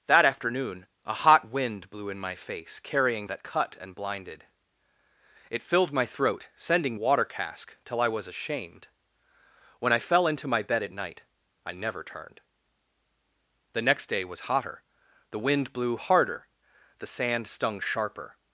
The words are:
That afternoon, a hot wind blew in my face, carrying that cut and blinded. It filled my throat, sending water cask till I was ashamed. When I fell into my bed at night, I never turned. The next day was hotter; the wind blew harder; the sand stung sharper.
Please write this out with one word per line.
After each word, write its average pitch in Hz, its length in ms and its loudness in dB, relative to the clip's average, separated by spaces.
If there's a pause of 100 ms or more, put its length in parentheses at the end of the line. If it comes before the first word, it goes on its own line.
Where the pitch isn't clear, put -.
That 160 180 8
afternoon, 120 600 0 (180)
a 110 80 -4
hot 156 360 6
wind 117 400 -4
blew 104 200 -8
in 98 100 -6
my 92 160 -4
face, - 440 -10
carrying 120 480 0
that - 160 -8
cut - 360 -4
and 95 160 -12
blinded. 98 500 -8 (1040)
It 117 120 -6
filled 175 300 4
my 131 140 2
throat, 120 500 -2
sending 151 400 0
water 117 300 2
cask - 600 -8
till 117 160 -4
I 120 80 2
was 107 180 -4
ashamed. 90 640 -10 (920)
When 120 140 2
I 117 60 6
fell 175 280 4
into 151 220 -2
my 117 140 2
bed 113 200 0
at 95 100 -6
night, 95 300 -10 (440)
I 90 60 -6
never 92 320 -6
turned. - 360 -14 (1300)
The 113 100 -2
next 135 260 2
day 101 160 -2
was 90 240 -10
hotter; 127 340 -2 (480)
the 107 140 -6
wind 139 300 0
blew 120 240 0
harder; 131 500 0 (520)
the 110 100 -8
sand 120 380 -2
stung 107 340 -4
sharper. - 560 -6 (160)